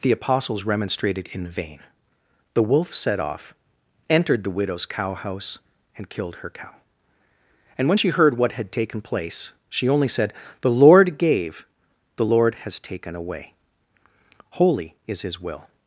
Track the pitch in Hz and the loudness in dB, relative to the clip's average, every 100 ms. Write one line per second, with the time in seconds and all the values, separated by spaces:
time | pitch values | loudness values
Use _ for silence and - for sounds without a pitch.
0 | - 113 - 131 - 107 101 104 98 - | 0 0 0 -2 0 -6 -2 -2 -2 -2
1 | 104 92 92 92 87 90 80 73 - _ | -2 -4 -8 -10 -8 -8 -10 -14 -20 _
2 | _ _ _ _ _ - 107 143 175 - | _ _ _ _ _ -2 2 0 0 -6
3 | 127 98 73 76 - _ _ _ _ _ | -4 -2 -4 -8 -14 _ _ _ _ _
4 | - 160 175 120 98 90 98 87 - - | 0 0 2 -2 -2 -4 -4 -6 -8 -6
5 | 98 92 104 95 - - _ _ _ - | -6 -6 -8 -8 -10 -14 _ _ _ -16
6 | 98 - 90 85 85 - - - _ _ | -12 -8 -8 -10 -14 -14 -18 -20 _ _
7 | _ _ _ _ _ _ _ - 135 202 | _ _ _ _ _ _ _ -4 0 2
8 | 190 175 156 120 120 - 101 - 113 110 | 0 4 4 4 0 0 -6 -4 -4 -6
9 | - 104 82 - - _ _ - 127 147 | -6 -6 -6 -10 -12 _ _ -4 0 2
10 | 135 - 104 - - - 127 120 143 185 | 2 0 -2 -4 -20 -2 0 8 10 10
11 | 180 147 165 113 85 - - _ _ _ | 8 2 0 0 -2 -12 -20 _ _ _
12 | _ - 110 117 117 110 107 - - 92 | _ -4 2 4 2 0 -12 -12 -10 -12
13 | 85 85 85 80 - _ _ _ _ _ | -10 -10 -8 -10 -12 _ _ _ _ _
14 | _ _ _ _ - - 180 120 80 _ | _ _ _ _ -20 2 2 2 -6 _
15 | - 101 95 85 87 76 - _ | -10 -8 -8 -8 -10 -10 -16 _